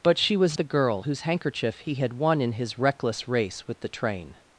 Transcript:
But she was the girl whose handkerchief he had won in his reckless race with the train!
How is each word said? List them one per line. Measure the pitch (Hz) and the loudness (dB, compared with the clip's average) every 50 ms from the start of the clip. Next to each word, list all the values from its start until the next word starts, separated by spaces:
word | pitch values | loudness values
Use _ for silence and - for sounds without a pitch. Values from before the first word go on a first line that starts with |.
| - | 4
But | 175 170 | 4 4
she | - - - 214 | 4 2 2 4
was | 190 185 175 151 | 4 4 2 2
the | - 165 | -2 -2
girl | 139 - 143 135 123 107 95 | 0 2 2 4 4 2 0
whose | 92 147 143 - | -2 -4 -4 -2
handkerchief | - 160 170 175 - 151 - - - 113 107 - | -2 -2 -2 0 -2 -4 -4 0 -2 -2 -2 -4
he | - 160 143 | -6 -6 -2
had | 127 139 120 120 | -2 -2 -2 -2
won | 123 151 160 160 151 | 0 2 2 4 4
in | 127 117 113 | 2 0 0
his | 113 123 113 - - | -2 -4 -6 -2 2
reckless | 123 139 135 - - 117 107 - - | 2 2 2 2 -2 -2 -2 -4 -4
race | - 127 120 107 92 - - - | 0 0 0 0 0 -4 -12 -10
with | - 117 _ | -10 -10 _
the | - 104 | -8 -10
train! | - - - 113 101 92 82 69 71 - _ _ _ | -6 -2 -2 -2 -2 -4 -8 -12 -18 -20 _ _ _